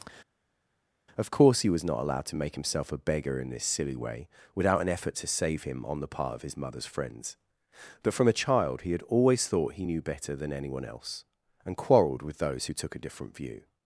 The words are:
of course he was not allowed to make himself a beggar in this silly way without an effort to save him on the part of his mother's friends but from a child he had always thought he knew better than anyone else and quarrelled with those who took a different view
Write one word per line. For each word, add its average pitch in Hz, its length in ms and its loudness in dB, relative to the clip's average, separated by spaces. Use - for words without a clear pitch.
of - 140 -2
course 135 300 8
he 107 80 2
was 85 160 2
not 69 160 -2
allowed 69 260 -2
to 80 100 -6
make 73 180 -2
himself 71 380 -4
a 71 60 -4
beggar 69 400 -2
in 64 120 -6
this 58 140 -8
silly 69 320 -2
way 58 320 -8
without 92 260 4
an 90 80 0
effort - 280 -2
to - 100 -6
save 80 380 -2
him 64 200 -6
on 73 160 -4
the 69 80 -6
part 65 260 -4
of 64 80 -12
his 71 140 -10
mother's 65 300 -8
friends 58 500 -8
but - 120 2
from 120 140 6
a 110 40 8
child 85 500 2
he 90 100 -2
had 85 100 -2
always 127 460 4
thought 80 260 2
he 92 120 -6
knew 82 180 -2
better 73 340 -6
than 73 160 -6
anyone 69 320 -6
else - 400 -12
and 92 120 -6
quarrelled 76 440 6
with 73 160 -8
those 69 280 -2
who 78 100 -6
took - 220 -6
a 69 60 -10
different 73 340 -12
view 58 280 -10